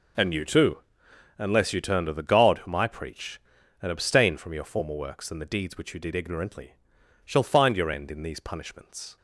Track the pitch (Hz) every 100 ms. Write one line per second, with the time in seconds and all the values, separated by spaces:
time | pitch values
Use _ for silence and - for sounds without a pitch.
0 | _ - 92 80 78 160 131 71 _ _
1 | _ - _ - 101 110 - 95 - 95
2 | 80 78 78 104 113 85 - 87 113 -
3 | 71 - - - _ _ _ _ 90 82
4 | - 135 107 80 90 78 73 107 78 73
5 | 69 71 - 82 78 107 92 - 80 87
6 | 82 87 82 82 98 - 65 _ _ _
7 | _ _ - 143 - 147 135 98 80 71
8 | 71 76 80 73 - 82 - - - -
9 | - -